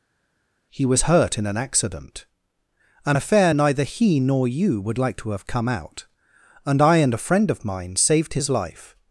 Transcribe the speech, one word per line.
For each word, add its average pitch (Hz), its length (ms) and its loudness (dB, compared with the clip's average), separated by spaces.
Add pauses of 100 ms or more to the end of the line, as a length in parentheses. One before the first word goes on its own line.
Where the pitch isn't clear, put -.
(680)
He 135 160 -4
was 127 160 2
hurt 151 360 2
in 107 80 -4
an 101 120 -4
accident - 680 -6 (800)
an 147 100 0
affair 175 400 2
neither 143 320 0
he 180 340 2
nor 131 300 2
you 135 320 -2
would 107 160 -6
like 123 220 -2
to 110 120 -8
have 101 160 -8
come 120 220 -2
out 92 380 -8 (580)
and 139 180 2
I 165 140 6
and 139 160 4
a 113 60 -2
friend 190 320 0
of - 140 -4
mine 92 320 -8
saved 160 360 2
his 123 160 -4
life. 101 480 -6 (140)